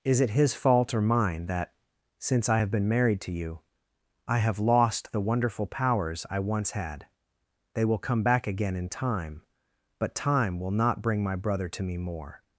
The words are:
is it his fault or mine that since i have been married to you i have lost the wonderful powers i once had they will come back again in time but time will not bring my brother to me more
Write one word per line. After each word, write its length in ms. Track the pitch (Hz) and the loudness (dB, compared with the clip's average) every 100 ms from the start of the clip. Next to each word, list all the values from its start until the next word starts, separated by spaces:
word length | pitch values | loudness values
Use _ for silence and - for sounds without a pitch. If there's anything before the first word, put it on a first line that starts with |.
is 160 | 135 127 | 2 2
it 120 | 123 | 4
his 240 | 113 147 | 4 2
fault 400 | - 135 123 123 | 4 4 4 4
or 60 | 113 | 2
mine 440 | 104 117 101 82 | 4 4 2 0
that 280 | 87 90 87 _ _ _ _ _ | -2 -2 -4 _ _ _ _ _
since 320 | - 127 113 | 0 0 2
i 100 | 113 | 2
have 120 | 104 | 2
been 180 | 107 101 | 0 2
married 320 | 117 123 101 | 2 2 2
to 100 | - | -2
you 280 | 87 82 82 _ _ _ _ _ _ - | -6 -6 -8 _ _ _ _ _ _ -2
i 120 | 120 | 2
have 200 | 110 101 | 2 2
lost 540 | 107 120 117 - - | 4 4 4 0 -6
the 80 | 110 | -4
wonderful 460 | 101 120 120 - - | 0 0 -2 -2 -6
powers 600 | - 127 113 82 80 - | -2 0 0 -2 -6 -6
i 100 | 98 | -4
once 300 | 98 107 104 | -2 -2 -4
had 380 | 107 82 76 - _ _ _ _ _ _ | -6 -8 -10 -16 _ _ _ _ _ _
they 100 | - | -2
will 140 | 110 110 | 0 0
come 260 | - 117 | 0 0
back 240 | 107 123 107 | 2 2 0
again 300 | 98 101 92 | -2 -2 -2
in 100 | 90 | -6
time 540 | - 131 104 80 76 _ _ _ _ _ _ | -4 -4 -2 -6 -12 _ _ _ _ _ _
but 180 | 107 - | -6 -4
time 420 | 143 143 107 87 | -2 0 0 -2
will 140 | 92 | -2
not 300 | 104 117 113 | 0 0 0
bring 200 | 113 104 | -2 0
my 140 | 98 95 | -2 -2
brother 320 | 104 95 90 | -2 -2 -4
to 160 | - | -4
me 140 | 92 87 | -6 -4
more 440 | 90 85 73 - _ | -6 -8 -10 -16 _